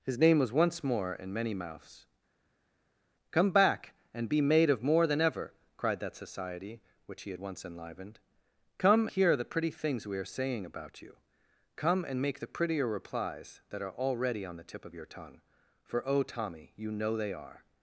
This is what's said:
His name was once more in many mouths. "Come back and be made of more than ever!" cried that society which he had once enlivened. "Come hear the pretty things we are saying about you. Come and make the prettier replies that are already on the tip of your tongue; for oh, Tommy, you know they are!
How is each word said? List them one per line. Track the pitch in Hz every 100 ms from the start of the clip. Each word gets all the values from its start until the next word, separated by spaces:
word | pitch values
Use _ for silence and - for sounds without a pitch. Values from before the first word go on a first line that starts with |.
His | - 120
name | 160 160
was | 123
once | 127 170 -
more | 135 117 92
in | - 95
many | 104 117
mouths. | 98 85 78 - - _ _ _ _ _ _ _ _ _ _ _ _ _
"Come | 160 196
back | 175 190 104 - _ _
and | 120 113
be | 151
made | 143 156 160
of | 123
more | 127 160 165
than | 151
ever!" | 160 104 80 _ _ -
cried | 117 101
that | 98
society | - 98 - 92 90 98 113 _ _
which | - -
he | 104
had | 90
once | 98 92
enlivened. | 90 85 82 82 95 107 _ _ _ _ _ -
"Come | 190 220 220
hear | 190 190 135
the |
pretty | 123 165 160
things | - 151 127
we | 104 98
are |
saying | 90 - 131 120 90
about | - 78 -
you. | - - _ _ _ _ _ -
Come | 156 185
and | 165 131
make | 139 -
the | -
prettier | - 165 160 123
replies | 104 - 120 95 76 82 - _
that | 104
are | 98
already | 98 131 120 127 110
on | 92 85
the |
tip | 82 -
of | 85
your | 82 78
tongue; | - 78 67 _ _ _ _
for | _ 120 135
oh, | 139
Tommy, | 131 - 104 82 78 -
you | 107
know | 107 107 110
they | 104
are! | 85 69 - _ _